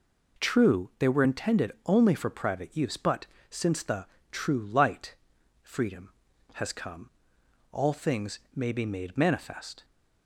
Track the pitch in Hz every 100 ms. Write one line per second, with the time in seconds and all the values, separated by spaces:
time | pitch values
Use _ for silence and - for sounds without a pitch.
0 | _ _ _ _ - 240 226 95 92 _
1 | 131 139 135 135 - 226 110 - - 214
2 | 226 139 117 - 110 92 87 160 131 -
3 | 180 131 - _ _ - 175 156 - 101
4 | 90 _ _ - - 131 104 117 135 -
5 | - - _ _ _ _ _ - 110 90
6 | 95 _ _ _ _ - 104 - 98 85
7 | - _ _ _ _ _ _ - 143 143
8 | 165 117 104 - _ - 120 117 110 98
9 | 92 127 175 135 - - - - _ _
10 | _ _